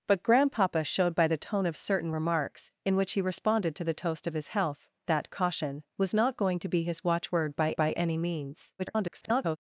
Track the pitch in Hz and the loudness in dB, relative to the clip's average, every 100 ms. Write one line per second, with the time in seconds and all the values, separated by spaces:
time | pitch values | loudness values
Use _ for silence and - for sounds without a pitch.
0 | - 196 - 240 285 - 190 160 151 - | 2 2 6 4 4 2 2 2 0 2
1 | 180 170 160 156 - 202 180 160 - 190 | 2 4 2 2 -2 0 0 -2 -2 0
2 | 165 156 160 170 170 - - _ 190 190 | 0 -2 0 0 -2 -8 -20 _ 0 0
3 | 190 202 185 175 214 220 175 156 165 156 | 2 0 -2 0 0 2 0 -2 -4 -2
4 | 175 160 170 156 - 214 165 143 _ _ | -2 -2 -4 -4 -4 -2 -2 -4 _ _
5 | - 156 - - 180 - 143 143 - - | -2 -2 -2 -2 -2 0 -4 -6 -12 -4
6 | 190 214 240 - 190 180 175 170 170 165 | 0 2 0 0 -2 0 0 0 0 -2
7 | 175 170 - 175 156 147 156 156 156 - | 0 0 0 0 0 0 0 2 0 2
8 | 170 160 170 165 139 147 - - 185 220 | 0 0 -2 -2 -6 -10 -16 -8 -2 -2
9 | 190 - - 220 170 156 | -2 -6 -2 0 0 -4